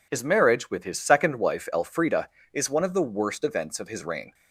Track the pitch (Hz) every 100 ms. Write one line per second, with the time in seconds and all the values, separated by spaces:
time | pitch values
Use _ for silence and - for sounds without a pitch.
0 | _ 127 127 214 143 123 - 90 95 82
1 | - 143 170 127 90 85 - 85 85 -
2 | 165 85 82 _ _ - 135 147 185 185
3 | 139 101 104 - 151 87 80 - 101 107
4 | 78 80 52 _ _